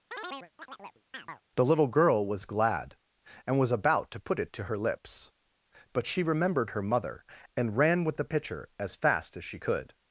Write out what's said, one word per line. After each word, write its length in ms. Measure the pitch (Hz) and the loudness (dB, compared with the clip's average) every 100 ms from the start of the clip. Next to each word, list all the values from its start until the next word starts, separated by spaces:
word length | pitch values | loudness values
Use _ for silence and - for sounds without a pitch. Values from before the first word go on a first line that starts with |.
| _ 453 359 277 285 - - 269 208 _ _ 254 - 139 _ - | _ -10 -8 -10 -14 -18 -18 -16 -18 _ _ -18 -16 -18 _ 0
The 80 | |
little 220 | 127 156 139 | 4 4 4
girl 400 | 127 170 110 101 | 4 4 4 2
was 200 | 101 - | -4 -4
glad 500 | 104 113 87 65 - _ _ - - - | 0 2 0 -6 -16 _ _ -20 -12 -2
and 140 | 135 | 2
was 100 | 127 | 2
about 400 | 117 143 143 - | 2 2 0 -2
to 100 | 104 | -12
put 200 | - 175 | -4 -2
it 120 | 87 | -2
to 100 | - | -8
her 120 | 98 107 | -6 -2
lips, 540 | 107 - - - - _ _ _ _ - _ | -2 -2 -8 -14 -16 _ _ _ _ -20 _
but 120 | 127 | -4
she 200 | - - | -2 0
remembered 460 | 165 156 180 156 110 | 0 2 2 2 0
her 120 | 107 | -2
mother 420 | 101 120 80 58 _ - - - | 0 0 0 -10 _ -20 -8 -2
and 200 | 117 104 | 0 4
ran 260 | 156 175 | 4 4
with 140 | 160 147 | 0 -2
the 80 | |
pitcher 460 | 139 151 - 78 - - | -2 -2 -2 -10 -10 -8
as 160 | 98 - | -8 0
fast 400 | 151 92 - 90 | 2 2 -4 -10
as 80 | |
she 160 | - - | -10 -6
could. 360 | - 87 65 _ _ | -2 -2 -4 _ _